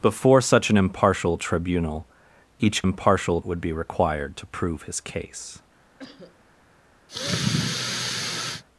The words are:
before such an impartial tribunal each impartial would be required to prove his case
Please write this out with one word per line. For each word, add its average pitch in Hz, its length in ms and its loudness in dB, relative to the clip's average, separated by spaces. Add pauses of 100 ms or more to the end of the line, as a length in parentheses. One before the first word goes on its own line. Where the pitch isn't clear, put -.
before 131 400 6
such 120 300 4
an 107 60 6
impartial 92 600 2
tribunal 85 680 -2 (500)
each - 260 0
impartial 92 640 2
would 87 160 -4
be 85 120 -4
required 80 640 -2
to - 100 -16
prove 85 380 -6
his - 160 -10
case - 640 -12 (3250)